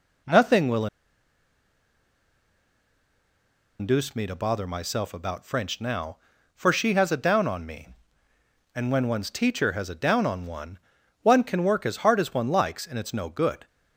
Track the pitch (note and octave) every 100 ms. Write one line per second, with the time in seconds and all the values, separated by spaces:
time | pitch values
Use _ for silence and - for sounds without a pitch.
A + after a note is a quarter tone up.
0 | _ _ - F3+ A#3+ G#3+ C#3 A2+ G#2+ _
1 | _ _ _ _ _ _ _ _ _ _
2 | _ _ _ _ _ _ _ _ _ _
3 | _ _ _ _ _ _ _ - G2+ C3+
4 | C#3 A#2 G2+ F2 G#2+ A2 F2+ F2 E2+ A#2
5 | G2+ E2+ F#2 F2+ - C3 G2+ - A#2+ G#2+
6 | D#2 - _ _ _ _ F#3 E3 A#3 G3
7 | F#3+ D3 E3 G#3+ D#3 F2+ D#2+ D2+ - -
8 | _ _ _ _ _ _ _ B2 B2 C3+
9 | B2 A2 G2 - B3 - A#2 F#2 F#2 E2+
10 | C#3+ A#3 F3 F2+ F2 D#2+ D#2 F#2+ _ _
11 | _ _ G#3+ B3+ A#3 F3+ F3+ G#3 A#2 -
12 | G#3 A3+ E3+ C3 A#2 F#3 E2 - - B2
13 | G#2 A2+ E2+ D#2 D#3+ C2+ - _ _